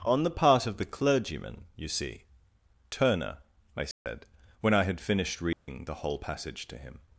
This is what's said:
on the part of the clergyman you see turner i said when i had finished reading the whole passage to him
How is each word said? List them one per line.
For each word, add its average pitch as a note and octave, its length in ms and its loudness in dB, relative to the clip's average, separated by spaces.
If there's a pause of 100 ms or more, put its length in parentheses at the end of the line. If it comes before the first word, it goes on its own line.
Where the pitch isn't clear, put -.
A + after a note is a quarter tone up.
on C3 200 4
the E3 80 2
part C#3+ 340 6
of G#2 120 -2
the G2 80 0
clergyman A2+ 800 0 (100)
you D#2 120 -8
see C2 360 -6 (680)
turner F#2 480 0 (400)
i D2 80 -4
said - 400 -10 (340)
when G#2+ 140 4
i G2+ 100 6
had F2+ 160 0
finished G2 420 0
reading D2 440 -4
the D2+ 160 -8
whole D2 160 -2
passage - 520 -8
to A#1+ 100 -14
him C2+ 240 -16 (160)